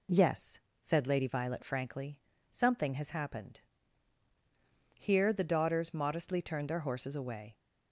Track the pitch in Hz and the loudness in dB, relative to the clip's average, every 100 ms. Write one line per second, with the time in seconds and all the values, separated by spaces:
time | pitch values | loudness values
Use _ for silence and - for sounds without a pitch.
0 | - 180 160 - - - _ _ - 160 | 4 6 6 4 -8 -12 _ _ 0 2
1 | 127 139 131 127 123 123 - 135 127 - | 4 0 2 -2 -2 -6 -4 -4 -4 -8
2 | 139 143 _ _ _ - 247 247 139 135 | -10 -12 _ _ _ 2 2 4 0 -2
3 | 147 165 147 113 95 - _ _ _ _ | -4 -4 -4 -6 -10 -16 _ _ _ _
4 | _ _ _ _ _ _ _ _ _ _ | _ _ _ _ _ _ _ _ _ _
5 | - 190 202 196 165 165 160 165 165 156 | 2 4 4 2 2 2 2 2 0 0
6 | 147 160 - 180 - 156 147 170 147 123 | -2 -2 -2 -4 -2 -4 -2 -2 -2 -2
7 | 139 147 127 110 107 - _ _ _ | -2 -4 -4 -6 -10 -18 _ _ _